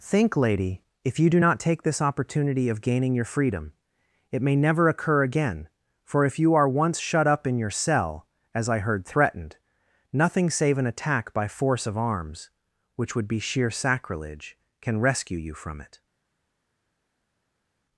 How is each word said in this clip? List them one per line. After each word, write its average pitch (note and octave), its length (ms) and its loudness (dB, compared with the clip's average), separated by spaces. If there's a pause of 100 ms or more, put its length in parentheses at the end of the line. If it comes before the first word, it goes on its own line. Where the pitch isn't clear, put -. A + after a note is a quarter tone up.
Think, A3 320 2
lady, G2 460 2 (240)
if B2+ 140 -2
you E3 100 6
do F3 100 6
not E3+ 220 4
take E3 240 0
this D#3 220 -2
opportunity C#3 680 0
of G#2+ 140 -4
gaining B2+ 320 2
your A#2 100 0
freedom, G2 480 -2 (580)
it C3 120 -2
may C#3 120 2
never D#3 340 4
occur D3 340 2
again, B2 460 -2 (340)
for C#3+ 200 0
if C3+ 140 0
you D#3+ 160 4
are D3 160 4
once D3+ 300 0
shut D#3 320 2
up D3 180 0
in B2 120 0
your A2 120 -2
cell, F2+ 560 -2 (300)
as A2+ 120 0
I A2+ 120 0
heard G2+ 260 -2
threatened, F2+ 500 -2 (560)
nothing E3+ 380 2
save C#3+ 280 0
an C3 80 0
attack A#2+ 460 -4
by G#2 140 -2
force C3 400 -2
of G#2 100 -4
arms, F#2+ 540 -6 (460)
which - 180 -6
would A2 140 -2
be A2+ 100 -2
sheer A#2+ 320 -2
sacrilege, D#2+ 880 -6 (220)
can A2 180 -2
rescue A#2 400 0
you D#2 160 -8
from D2+ 260 -12
it. - 200 -20 (2000)